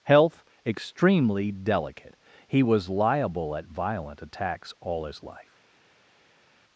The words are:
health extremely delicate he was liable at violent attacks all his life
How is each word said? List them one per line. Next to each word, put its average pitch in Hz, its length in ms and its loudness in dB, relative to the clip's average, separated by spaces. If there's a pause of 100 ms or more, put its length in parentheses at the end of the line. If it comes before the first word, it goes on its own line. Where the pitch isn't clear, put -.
health 151 400 6 (220)
extremely 113 840 2
delicate 95 640 -4 (320)
he 135 140 2
was 110 280 2
liable 95 680 -2
at 78 100 -8
violent 85 560 -8
attacks 85 580 -8
all 82 260 -6
his 73 160 -14
life - 260 -18 (1300)